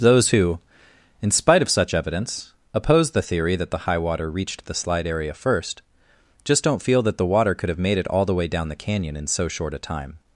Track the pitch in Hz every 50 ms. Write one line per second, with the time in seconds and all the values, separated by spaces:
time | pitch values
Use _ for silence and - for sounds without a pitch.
0 | 117 120 127 127 113 - - 110 92 87 85 82 _ _ _ _ - - _ _
1 | _ _ _ _ - 104 - - - - 165 185 139 - - 101 90 - - 82
2 | 78 - 76 87 117 - - - - - _ _ _ _ - 110 - - 151 165
3 | 165 143 - 104 - - 90 85 82 85 92 87 87 - - - - - 90 85
4 | 82 85 82 80 80 80 78 95 95 - - - _ - 87 - - 87 87 85
5 | 82 85 82 80 78 76 73 - - 135 120 85 - - - - _ _ _ _
6 | _ _ _ _ _ _ _ _ _ - 143 - - 156 135 104 - - 127 127
7 | 110 110 101 - 92 90 95 110 113 101 90 - - 87 85 82 90 98 101 92
8 | 90 - - 95 98 92 95 90 87 80 87 85 82 78 76 - - - 104 104
9 | 87 76 73 76 76 76 - - 90 78 - - 82 76 73 69 - - 82 73
10 | 69 69 73 - _ _ _